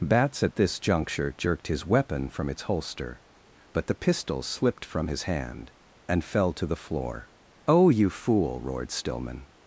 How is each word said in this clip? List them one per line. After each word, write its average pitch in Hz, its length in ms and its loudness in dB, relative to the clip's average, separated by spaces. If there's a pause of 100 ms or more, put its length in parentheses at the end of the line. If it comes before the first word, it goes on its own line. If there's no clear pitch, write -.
Batts 117 380 2
at 98 140 2
this - 240 2
juncture 78 580 0
jerked - 300 -2
his 78 180 -4
weapon 80 440 0
from 71 200 -4
its - 140 -8
holster, 76 580 -6 (500)
but - 140 -2
the - 80 -2
pistol - 480 -2
slipped - 420 -2
from 80 260 -4
his 73 160 -4
hand 60 500 -6 (360)
and 87 160 2
fell 92 300 2
to 85 140 -4
the 80 80 0
floor. 62 560 -6 (360)
"Oh, 170 220 8
you 107 200 6
fool!" 76 520 0
roared 64 300 -6
Stillman. 64 560 -6 (180)